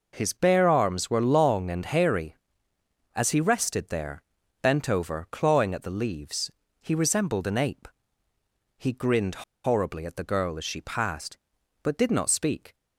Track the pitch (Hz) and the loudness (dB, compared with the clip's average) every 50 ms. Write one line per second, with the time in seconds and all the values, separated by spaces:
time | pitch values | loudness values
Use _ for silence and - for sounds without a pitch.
0 | _ _ - - 113 95 - _ - 180 185 185 185 175 160 139 107 95 92 90 | _ _ -8 -4 -4 -4 -2 _ 2 4 4 6 6 6 6 4 4 2 0 -2
1 | - - 117 113 120 123 143 156 156 139 110 95 92 90 87 90 85 - 135 160 | -2 0 0 2 2 4 4 4 4 4 2 0 -2 -2 -4 -4 -4 -2 0 2
2 | 180 170 113 87 80 76 - _ _ _ _ _ _ _ _ _ _ _ _ _ | 2 2 2 0 -4 -6 -12 _ _ _ _ _ _ _ _ _ _ _ _ _
3 | _ _ _ - 120 - - 151 160 196 240 226 - - - 104 80 _ 90 80 | _ _ _ -2 -2 2 2 2 2 2 0 0 0 -4 -4 -6 -6 _ -6 -6
4 | 76 73 71 76 _ _ _ _ _ _ _ _ - 127 139 147 - - 107 90 | -6 -6 -10 -14 _ _ _ _ _ _ _ _ 2 2 2 2 0 0 0 0
5 | 85 - 80 78 85 _ - - - 156 156 143 113 98 90 80 - 90 92 104 | 0 -2 -6 -8 -8 _ -6 0 2 4 4 4 2 2 -2 -6 -6 -6 -4 -4
6 | 120 117 87 73 73 - - - - - _ _ _ _ _ _ _ - 160 160 | -4 -4 -4 -8 -10 -8 -6 -8 -8 -8 _ _ _ _ _ _ _ -4 0 0
7 | 165 151 - 208 208 156 113 98 90 98 98 117 143 127 82 _ _ - _ _ | 0 0 0 0 0 0 -2 -2 -2 -2 0 0 -2 -2 -4 _ _ -20 _ _
8 | _ _ _ _ _ _ _ _ _ _ _ _ _ _ _ _ - 131 123 127 | _ _ _ _ _ _ _ _ _ _ _ _ _ _ _ _ -4 -4 -4 _
9 | - 123 123 113 101 95 90 - - _ _ _ - 131 120 107 95 85 - 80 | 0 2 2 2 2 -2 -6 -8 -14 _ _ _ 0 0 2 2 0 -2 -4 -8
10 | 80 85 - - 87 - 104 95 92 87 80 80 - - - 82 - - - 120 | -10 -8 -8 -10 -6 -2 -2 -2 0 -2 -4 -6 -8 -8 -10 -10 -12 -8 -4 -4
11 | 113 101 80 78 - - - _ _ _ _ _ _ _ _ _ _ 143 147 - | -4 -4 -4 -8 -12 -16 -16 _ _ _ _ _ _ _ _ _ _ -4 0 0
12 | 254 233 214 113 80 - - - - - 123 - _ - _ _ _ _ _ | 0 2 2 0 0 0 0 0 0 -2 -2 -4 _ -20 _ _ _ _ _